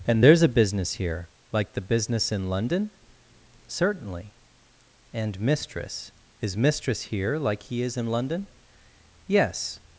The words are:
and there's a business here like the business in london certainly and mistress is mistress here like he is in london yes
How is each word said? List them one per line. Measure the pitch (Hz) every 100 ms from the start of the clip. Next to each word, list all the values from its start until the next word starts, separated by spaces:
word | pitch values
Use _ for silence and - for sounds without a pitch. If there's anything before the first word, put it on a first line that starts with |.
| -
and | 113
there's | 123 165
a | 160
business | 120 104 101 90
here | - 90 82 85 _ _
like | 107 104
the | -
business | 95 117 110 117 -
in | 104 95
london | 92 120 175 208 _ - - _ - - - -
certainly | - 185 196 107 87 104 _ _ _ _ _ _ _ _
and | 113 110 92
mistress | 113 147 - - - - - _ _ _
is | 104 95
mistress | 135 - - 110 -
here | 104 98 151
like | 127 104
he | - 120
is | 123 123
in | 117
london | 117 131 170 196 - _ - - _ - - -
yes | 202 110 - - - -